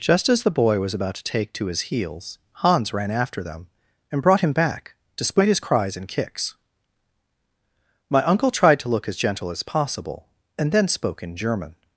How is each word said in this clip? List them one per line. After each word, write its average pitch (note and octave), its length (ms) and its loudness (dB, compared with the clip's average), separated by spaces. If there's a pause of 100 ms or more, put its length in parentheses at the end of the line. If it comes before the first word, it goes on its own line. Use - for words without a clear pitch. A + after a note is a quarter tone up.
Just - 280 2
as A#3+ 120 4
the - 80 0
boy A2+ 300 2
was F#2+ 160 -2
about F#2+ 180 -4
to - 100 -12
take A2 300 -4
to G2+ 140 -6
his F2 140 -4
heels, F2 580 -6 (140)
Hans E3+ 380 2
ran G2+ 200 -4
after A#2 320 -4
them, E2+ 260 -10 (420)
and C#3 140 -2
brought F#3+ 180 6
him D#3 120 2
back, - 420 -2 (220)
despite - 320 2
his G3+ 120 2
cries G2+ 380 0
and F#2+ 100 -10
kicks. - 460 -6 (1500)
My C3+ 160 4
uncle G3+ 280 2
tried D3+ 280 6
to B2 100 -6
look A2 180 0
as G2 80 -4
gentle G2+ 340 -2
as E2+ 140 -8
possible, G2+ 640 -6 (280)
and D3+ 160 0
then G#3 160 2
spoke - 360 -4
in F2 120 -10
German. F#2+ 380 -4 (220)